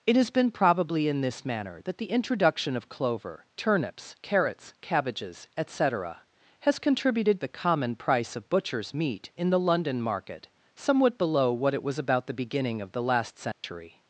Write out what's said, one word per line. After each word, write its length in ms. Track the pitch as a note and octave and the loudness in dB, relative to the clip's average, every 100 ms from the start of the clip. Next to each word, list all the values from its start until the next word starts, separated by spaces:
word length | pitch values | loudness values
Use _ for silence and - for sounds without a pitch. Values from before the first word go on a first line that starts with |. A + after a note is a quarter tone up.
| - | 4
It 80 | |
has 160 | A#3+ A#3+ | 4 4
been 180 | B3+ B3 | 2 0
probably 580 | - F3+ F3 D#3+ E3 D3+ | 4 4 4 2 0 0
in 140 | C#3+ | 0
this 240 | C3 - | -2 -4
manner 380 | C#3 A2+ G2 E2+ | -4 -4 -6 -8
that 140 | - F3+ | -10 -8
the 100 | A#3 | -2
introduction 680 | A#3+ - A#3 E3+ - D3+ | -2 0 4 4 4 -4
of 140 | B2 - | -4 -6
clover, 560 | - C3 A2+ F#2 D#2 _ | -4 -4 -2 -8 -14 _
turnips, 600 | - A3 G3 G#2+ - - - | -4 2 2 0 -6 -20 -18
carrots, 500 | - G3+ C#3+ - - _ | -2 0 0 -4 -18 _
cabbages, 680 | - D#3+ C3 A2 G2 E2 - | 0 0 0 -6 -10 -12 -12
et 140 | - D#3 | -8 -8
cetera 520 | - D3 A2+ F2 E2 _ _ _ _ | 0 0 0 -6 -10 _ _ _ _
has 180 | C#4+ C#4 | -2 0
contributed 600 | D4 C4+ C4 A3+ G#3 G3 | 0 2 2 2 2 0
the 80 | C3+ | -4
common 480 | - F3+ D#3+ B2 A2+ | -4 0 0 0 -2
price 400 | - B2+ A2+ A#2+ | 0 0 0 -10
of 120 | - | -2
butcher's 440 | F#3 - A#2+ G2+ | -2 0 -6 -6
meat 380 | C#3+ D#3+ G2+ - | -4 -4 -4 -12
in 140 | - F3+ | -4 0
the 100 | F#3 | 2
London 420 | F3+ E3+ D3+ B2+ | 2 0 0 -2
market, 460 | A2+ G2 - D#2+ - _ _ - | -2 -4 -6 -16 -16 _ _ -6
somewhat 420 | - C#4 B3+ A#3+ | 2 4 4 2
below 320 | E3+ D#3 B2+ | 0 4 2
what 220 | A#2+ C3+ | 2 0
it 100 | C#3 | 0
was 160 | C#3 C#3 | -4 -4
about 280 | C#3 B2+ - | 0 0 0
the 60 | |
beginning 480 | B2+ A#2 C#3 C3 A2+ | -6 -4 -2 -2 -2
of 120 | G2 | -4
the 100 | B2 | -4
last 340 | A#2+ B2 A2+ - | 0 0 0 -8
century. 600 | A#2 - - F2 E2 _ | -8 -8 -12 -12 -14 _